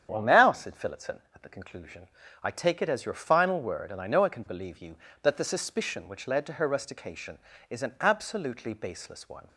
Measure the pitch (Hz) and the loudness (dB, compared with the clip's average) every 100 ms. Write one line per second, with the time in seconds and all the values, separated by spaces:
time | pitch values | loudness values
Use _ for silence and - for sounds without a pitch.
0 | - 107 110 202 247 - 101 - - 73 | -6 -2 6 8 8 6 -10 -8 -8 -6
1 | - - _ - - - 92 92 82 85 | -10 -12 _ -20 -16 -14 -12 -14 -14 -18
2 | 90 _ - - 101 - 175 170 165 127 | -20 _ -20 -6 -6 2 0 2 0 -2
3 | 110 - - 160 185 180 113 78 82 95 | -2 -8 4 6 6 2 -2 -4 -6 -8
4 | 95 160 190 127 107 90 92 80 85 80 | 0 2 2 -2 -10 -8 -8 -10 -16 -16
5 | - - 147 - 160 185 - - - - | -20 0 0 2 -4 -2 -2 -4 -4 -8
6 | 87 98 - 135 147 151 151 139 - 131 | -10 -12 -2 -2 -2 -2 0 0 -4 -12
7 | - 85 - 80 _ - _ 120 127 - | -12 -10 -12 -14 _ -20 _ -6 -6 2
8 | 190 214 - 214 143 117 117 107 101 85 | 2 2 -2 -4 -4 -6 -8 -6 -8 -8
9 | - - - 71 - | -14 -16 -16 -16 -16